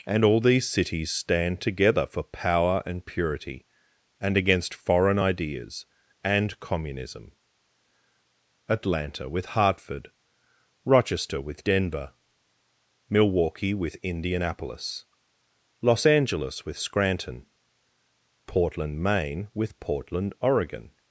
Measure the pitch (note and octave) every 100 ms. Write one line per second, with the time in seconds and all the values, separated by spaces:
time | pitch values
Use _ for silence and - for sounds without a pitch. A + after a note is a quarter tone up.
0 | - G#2+ G#2+ A2+ A#2+ B2+ B2 - F2+ E2+
1 | D#2 - - E2+ F2 F2+ - F#2+ G2+ G2
2 | C#2 - - - F#2 E2+ F2 F#2 - F2+
3 | - - E2 D2 - C2 _ _ _ _
4 | _ _ G2+ G2 F#2+ F#2 - - - F2+
5 | G2 G2+ F#2+ F2+ D#2 C2+ A1 - - _
6 | _ _ F#2+ G2+ G#2 - - F2 D2+ C2+
7 | B1+ - G#1+ _ _ _ _ _ _ _
8 | _ _ _ _ _ _ - A2+ G2 E2
9 | D2 - C2+ E2+ - A2+ G2 F#2 - C#2+
10 | - _ _ _ _ _ _ _ - C3
11 | - F2 - D2 C#2+ C#2+ G#2 G2 F#2 D2+
12 | C#2 _ _ _ _ _ _ _ _ _
13 | _ G#2 G#2 F#2 D#2+ - G2 G2+ D#2+ -
14 | F#2 E2+ F2 F2+ F2 D#2+ C#2+ A#1+ - -
15 | _ _ _ _ _ _ _ _ A#2+ A#2
16 | D#3 D3+ C3+ F2 C2+ - E2 D#2+ - G2+
17 | G2 F#2 - B1+ - _ _ _ _ _
18 | _ _ _ _ - F#2 E2+ - D2+ D2+
19 | F#2 G2+ D2 D2+ G2+ G#2+ G#2+ - - D2
20 | - F2 G2 - B2 C3 D#2+ A1+ A1 _
21 | _